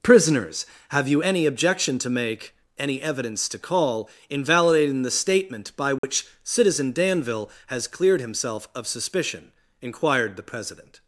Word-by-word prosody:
"Prisoners, 160 - +6 0.2
have 145 -1 +1
you 145 +1 +3
any 180 -1 +2
objection 160 -1 +2
to 125 - -3
make, 120 -3 -3 0.3
any 140 0 -3
evidence 130 -9 -2
to - - -8
call, 125 - -1 0.2
invalidating 150 -2 +4
the 125 - -3
statement 190 - 0
by 140 -1 -1
which 135 0 -1 0.2
Citizen 160 - +2
Danville 155 - -1 0.2
has 120 -2 -4
cleared 185 0 +3
himself 110 -1 -5
of - - -9
suspicion?" - - -3 0.3
inquired - - 0
the - - -12
president. - - -11
140 Hz, 140 wpm, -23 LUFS, 125-170 Hz, 0.3 s, Prisoners